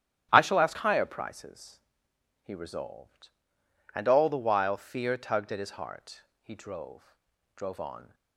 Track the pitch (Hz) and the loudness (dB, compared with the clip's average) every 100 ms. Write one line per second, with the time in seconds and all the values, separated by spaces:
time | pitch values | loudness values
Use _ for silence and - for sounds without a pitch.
0 | _ _ _ 127 156 190 156 - 214 165 | _ _ _ 6 8 2 2 0 0 2
1 | 95 - - - - - - - _ _ | 0 -6 -10 -10 -20 -20 -20 -20 _ _
2 | _ _ _ _ - 92 85 85 62 58 | _ _ _ _ -12 -10 -8 -8 -8 -12
3 | 65 _ - _ _ _ _ _ - - | -20 _ -20 _ _ _ _ _ -10 -2
4 | 107 135 156 143 113 101 98 101 - 131 | 4 6 6 0 2 2 2 -2 -6 -4
5 | 123 127 - 110 104 104 101 - 67 50 | -2 -4 0 -2 -2 -8 -8 -8 -12 -12
6 | - - _ _ - 104 104 90 65 60 | -18 -20 _ _ -18 -14 -10 -10 -10 -16
7 | _ _ _ _ _ - 95 92 76 60 | _ _ _ _ _ -8 -8 -6 -8 -8
8 | 60 _ _ | -18 _ _